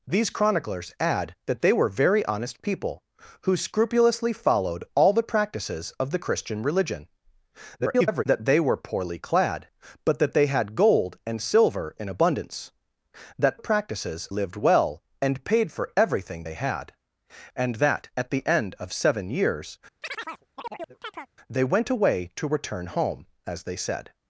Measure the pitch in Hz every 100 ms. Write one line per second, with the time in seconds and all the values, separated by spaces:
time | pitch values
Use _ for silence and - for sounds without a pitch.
0 | - 185 226 - 208 185 107 90 - _
1 | 165 120 82 - - 127 180 226 120 101
2 | 151 208 - 107 123 - - 196 92 73
3 | _ _ - - - 185 - 214 226 240
4 | 233 226 233 - - 113 92 85 - -
5 | 170 208 226 214 208 110 - 82 - _
6 | 131 170 - 101 - 107 120 180 160 82
7 | 78 _ _ _ _ - - - 214 247
8 | 175 151 123 131 113 151 143 104 - 101
9 | 90 85 - 175 151 78 - _ - -
10 | - 147 147 151 147 139 104 113 214 147
11 | 92 - - 113 - 214 208 98 78 -
12 | 101 92 170 123 - - - _ _ _
13 | _ - - - 139 - - 214 208 104
14 | 92 80 - 101 95 101 139 175 87 73
15 | _ _ 135 131 - 233 185 - 101 -
16 | 214 117 - 85 82 80 131 78 - _
17 | _ _ _ - - - 127 110 143 110
18 | - - - 135 - 165 104 - 95 -
19 | 156 113 92 151 165 78 - - - _
20 | 640 539 370 294 _ - - - 330 508
21 | 440 339 277 _ _ 131 131 196 - 247
22 | 190 98 90 - 147 147 - 98 90 170
23 | 127 69 - _ - 87 - 90 - 85
24 | - _